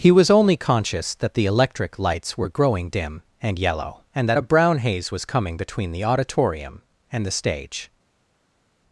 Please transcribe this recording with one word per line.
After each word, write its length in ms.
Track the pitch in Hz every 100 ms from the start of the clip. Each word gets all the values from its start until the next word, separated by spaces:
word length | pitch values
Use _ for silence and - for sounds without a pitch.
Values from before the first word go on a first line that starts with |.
He 80 | 175
was 220 | 180 180
only 260 | 208 208 160
conscious 560 | - 120 98 82 -
that 220 | - 117
the 100 | -
electric 540 | 98 107 131 - 92 -
lights 360 | 92 85 -
were 140 | - 90
growing 400 | - 143 98 87
dim 320 | 101 78 78 _ _
and 200 | 113 90
yellow, 420 | 92 80 - - _
and 120 | 139 117
that 120 | 120
a 40 |
brown 380 | 123 160 170 156
haze 340 | 117 92 87
was 140 | 92
coming 320 | - 131 92
between 380 | 82 - - 92
the 100 | 85
auditorium 800 | 107 131 131 - 120 78 69 80 _ _ _
and 120 | 120
the 60 | 98
stage. 640 | - - 76 67 - - _ _ _ _ _ _ _ _ _ _